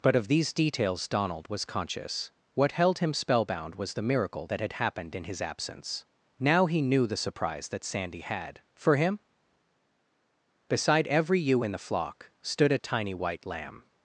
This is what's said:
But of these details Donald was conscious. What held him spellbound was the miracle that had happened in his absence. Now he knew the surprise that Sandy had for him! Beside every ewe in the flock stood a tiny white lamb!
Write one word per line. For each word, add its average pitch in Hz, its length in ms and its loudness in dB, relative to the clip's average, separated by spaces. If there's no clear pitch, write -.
But 127 140 4
of 110 120 2
these 147 240 2
details 117 560 0
Donald 95 400 -2
was 104 180 -6
conscious. - 680 -6
What 135 200 2
held 175 260 2
him 160 140 0
spellbound 92 640 0
was 98 180 -6
the 107 100 -6
miracle 107 460 -2
that 98 160 -4
had 107 120 -4
happened 92 420 -4
in 90 100 -8
his 92 160 -8
absence. - 640 -8
Now 165 280 4
he 160 160 2
knew 131 240 4
the 101 100 -2
surprise 82 520 -4
that 101 140 -6
Sandy 90 380 -6
had 90 400 -8
for 151 220 4
him! 180 220 2
Beside 151 380 2
every 165 340 2
ewe 131 220 4
in 104 100 0
the 92 60 -4
flock - 540 -4
stood 147 300 4
a 135 60 4
tiny 107 360 -2
white 87 320 -4
lamb! 87 400 -8